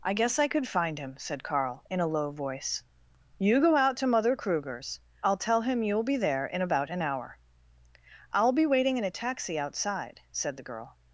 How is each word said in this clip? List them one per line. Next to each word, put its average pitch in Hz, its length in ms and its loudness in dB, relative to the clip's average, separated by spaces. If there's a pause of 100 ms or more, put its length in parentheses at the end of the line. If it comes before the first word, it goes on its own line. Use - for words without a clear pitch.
"I 196 120 -2
guess 226 240 0
I 294 80 4
could 277 200 0
find 165 300 0
him," 135 220 -8
said - 240 -8
Carl 135 440 -2
in 185 120 -2
a 175 80 2
low 151 240 -2
voice. 139 500 -6 (560)
"You 214 240 4
go 320 160 6
out 269 200 4
to 269 100 0
Mother 233 280 4
Kruger's. 139 640 -4 (220)
I'll 196 160 2
tell 226 240 2
him 240 220 -2
you'll 208 180 0
be 269 160 0
there 139 300 0
in 185 160 -2
about 151 260 0
an 180 140 -2
hour." 135 360 -4 (920)
"I'll 233 220 4
be 311 120 4
waiting 262 300 4
in 233 80 0
a 185 80 -2
taxi 233 480 -4
outside," 147 600 -4 (100)
said 139 240 -4
the 135 80 -14
girl. 120 320 -12 (180)